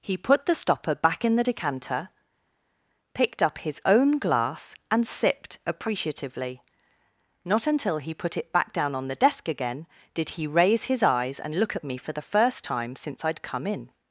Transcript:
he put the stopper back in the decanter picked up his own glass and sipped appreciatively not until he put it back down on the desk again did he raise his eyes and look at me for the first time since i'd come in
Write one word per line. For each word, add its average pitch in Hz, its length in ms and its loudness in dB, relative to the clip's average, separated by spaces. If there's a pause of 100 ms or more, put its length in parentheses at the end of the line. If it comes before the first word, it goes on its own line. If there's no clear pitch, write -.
he 185 140 -2
put - 300 2
the 339 80 4
stopper - 400 0
back 165 320 0
in 226 100 4
the 240 80 2
decanter 151 680 -2 (1000)
picked - 300 0
up 156 160 0
his - 260 -6
own 277 360 4
glass 131 560 0 (120)
and 226 180 2
sipped - 600 -2
appreciatively 135 960 -6 (840)
not 196 220 0
until 277 320 0
he 151 160 -6
put - 220 -4
it - 160 -6
back - 200 2
down 143 220 0
on 135 140 -4
the 131 80 -4
desk - 320 2
again 139 400 -4 (260)
did 160 160 -2
he 156 160 -6
raise 175 380 4
his 254 180 0
eyes 131 380 2
and 156 180 -4
look 220 160 -2
at - 100 -8
me 131 140 -6
for - 140 -10
the 147 100 -6
first 233 420 2
time 123 340 -4
since - 280 -8
i'd 160 180 -2
come 131 240 -6
in 139 260 -6 (180)